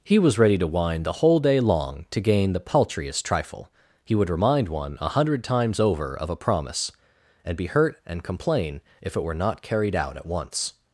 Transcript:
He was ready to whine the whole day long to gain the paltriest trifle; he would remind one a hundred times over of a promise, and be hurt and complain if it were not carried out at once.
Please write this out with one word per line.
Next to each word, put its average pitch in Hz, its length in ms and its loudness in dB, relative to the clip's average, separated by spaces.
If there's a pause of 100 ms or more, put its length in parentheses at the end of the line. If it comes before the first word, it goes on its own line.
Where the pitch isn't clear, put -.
He 208 140 4
was 147 220 4
ready 104 180 8
to 90 80 0
whine 82 380 0
the 80 100 -2
whole 165 260 4
day 139 200 2
long 76 500 0
to - 100 -4
gain 98 340 2
the 87 60 -2
paltriest - 640 -2
trifle; - 460 -6 (340)
he 113 120 -2
would 101 140 2
remind 107 380 2
one 73 320 -8
a 76 100 -4
hundred 147 340 -2
times 120 360 -2
over 76 380 0
of 78 140 -6
a 82 60 -4
promise, 76 540 -4 (540)
and 85 140 -4
be 90 80 -4
hurt 151 400 0
and 85 180 -8
complain 90 560 -4 (220)
if - 140 -6
it 85 60 -2
were 80 120 -4
not 92 280 -2
carried 107 320 -2
out 69 220 -2
at - 100 -14
once. - 480 -6 (200)